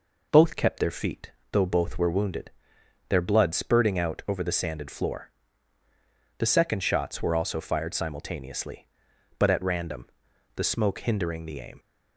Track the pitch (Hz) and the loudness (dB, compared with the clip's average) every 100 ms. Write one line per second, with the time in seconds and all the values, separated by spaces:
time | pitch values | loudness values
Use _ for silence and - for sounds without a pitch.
0 | _ _ _ 151 165 - - - 85 - | _ _ _ 6 6 2 0 0 -4 -2
1 | 92 - - _ _ 104 92 90 85 - | -6 -6 -14 _ _ 0 2 2 0 0
2 | 87 90 101 85 - _ _ _ _ _ | 0 0 -2 -4 -10 _ _ _ _ _
3 | _ 92 90 107 87 - - 120 113 90 | _ 0 4 4 4 0 2 4 4 2
4 | 85 - - 98 87 - 85 78 76 - | -2 -2 -4 -2 -2 -2 -4 -6 -10 -4
5 | 87 52 - _ _ _ _ _ _ _ | -4 -4 -12 _ _ _ _ _ _ _
6 | _ _ _ _ 117 - 165 101 - 80 | _ _ _ _ 2 2 2 -2 0 -2
7 | 69 - 85 82 82 82 - 78 82 - | -2 -4 0 0 0 -6 -2 -2 -2 -4
8 | 82 73 - 80 67 67 - 62 _ _ | -6 -6 -8 -8 -8 -10 -10 -12 _ _
9 | _ _ _ _ 98 92 92 87 85 67 | _ _ _ _ 2 2 0 -2 -4 -8
10 | 60 _ _ _ _ - 95 - 104 - | -12 _ _ _ _ -6 -4 0 0 0
11 | - 107 85 82 80 71 53 - _ _ | -2 -2 -2 -4 -8 -10 -12 -18 _ _
12 | _ | _